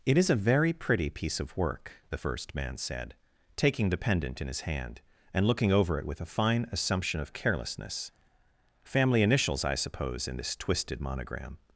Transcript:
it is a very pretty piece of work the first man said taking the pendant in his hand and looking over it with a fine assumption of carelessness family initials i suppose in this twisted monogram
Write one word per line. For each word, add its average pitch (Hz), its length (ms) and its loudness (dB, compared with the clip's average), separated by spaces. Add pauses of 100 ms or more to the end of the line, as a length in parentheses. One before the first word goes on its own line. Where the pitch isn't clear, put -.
it 135 140 4
is 185 140 4
a 147 40 6
very 131 380 4
pretty 87 380 0
piece - 280 -6
of - 160 -6
work 85 360 -2 (180)
the 71 80 -4
first - 400 -6
man 65 220 -6
said 60 380 -8 (420)
taking 127 320 2
the 87 80 4
pendant 73 440 0
in 69 60 -4
his - 140 -6
hand 64 400 -6 (320)
and 92 120 2
looking 110 280 4
over 87 260 4
it 71 80 -6
with - 140 -6
a - 140 -10
fine 117 360 2
assumption 92 480 -2
of 73 140 -6
carelessness - 800 -4 (720)
family 127 380 4
initials 104 420 2
i 67 100 0
suppose 65 540 -6
in 65 80 -6
this - 180 -6
twisted 71 480 -2
monogram 65 560 -6 (180)